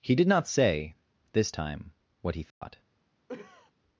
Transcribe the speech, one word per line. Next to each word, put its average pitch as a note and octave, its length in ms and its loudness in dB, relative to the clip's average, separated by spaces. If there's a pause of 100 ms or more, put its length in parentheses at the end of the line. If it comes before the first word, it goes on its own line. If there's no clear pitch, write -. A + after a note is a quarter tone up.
He B2+ 140 2
did F3 120 4
not F#3+ 200 2
say E2 480 0 (380)
this G#2+ 180 2
time D2+ 420 -8 (300)
what E2+ 140 -2
he D#2+ 80 -8
thought. - 340 -16 (1200)